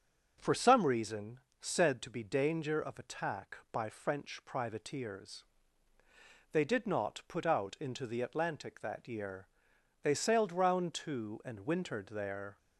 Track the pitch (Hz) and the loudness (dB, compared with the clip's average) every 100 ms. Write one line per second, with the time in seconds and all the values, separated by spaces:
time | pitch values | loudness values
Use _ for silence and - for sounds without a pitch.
0 | _ _ _ _ - 143 - 254 160 120 | _ _ _ _ 0 4 8 8 6 2
1 | 107 110 104 123 _ _ - - 165 127 | 0 -6 -8 -14 _ _ -4 4 4 4
2 | - 120 101 135 143 165 147 156 139 - | -6 -8 0 2 2 0 -2 -2 -4 -10
3 | - - 156 101 98 - _ 127 110 - | -14 -6 -6 -6 -10 -18 _ -4 -4 -4
4 | - 147 - - - 135 117 107 - 143 | -2 -2 -6 -14 -8 -4 -4 -6 -8 -8
5 | 117 95 104 - _ _ _ _ _ _ | -6 -8 -14 -18 _ _ _ _ _ _
6 | _ - - - _ 160 147 247 208 147 | _ -20 -20 -20 _ 0 2 0 2 2
7 | 104 - - 175 160 139 98 - 139 120 | 0 -4 -6 -2 2 2 0 -6 -8 -6
8 | 123 117 123 156 170 147 117 - 113 101 | -4 -4 -2 -2 -2 -4 -12 -8 -8 -8
9 | - 110 101 95 95 _ _ _ _ _ | -8 -6 -6 -8 -14 _ _ _ _ _
10 | 151 143 - 226 208 170 185 180 175 - | 0 2 4 4 4 4 4 4 0 -4
11 | 175 131 107 110 127 107 104 175 175 113 | -6 -4 -4 -8 -10 -6 -2 -2 -2 -6
12 | 98 104 101 98 101 - _ | -6 -4 -4 -4 -8 -14 _